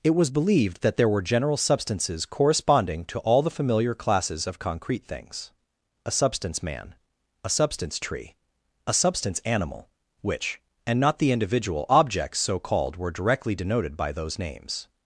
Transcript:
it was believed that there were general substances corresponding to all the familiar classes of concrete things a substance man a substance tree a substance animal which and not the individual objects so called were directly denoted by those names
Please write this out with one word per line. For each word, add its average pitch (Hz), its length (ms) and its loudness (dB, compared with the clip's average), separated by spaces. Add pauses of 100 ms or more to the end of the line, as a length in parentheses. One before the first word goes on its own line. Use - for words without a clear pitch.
it 160 120 4
was 165 160 4
believed 147 500 2
that 110 160 2
there 117 120 4
were 104 120 2
general 120 360 0
substances 95 680 0
corresponding 123 800 2
to - 140 -8
all 123 240 4
the 160 80 0
familiar 120 420 2
classes 90 540 0
of 92 100 -8
concrete - 480 -4
things - 460 -12 (560)
a 110 40 -4
substance - 520 -2
man 64 320 -8 (480)
a 113 60 -6
substance - 500 -2
tree - 360 -8 (520)
a 110 80 0
substance 175 500 0
animal 101 460 -4 (300)
which - 380 -4 (280)
and 117 120 0
not 139 200 2
the 143 120 4
individual 107 560 0
objects 113 520 2
so 98 180 -2
called 78 380 -2
were 87 160 -4
directly 107 420 -2
denoted 92 420 -2
by 73 160 -4
those 80 280 -6
names - 480 -8 (180)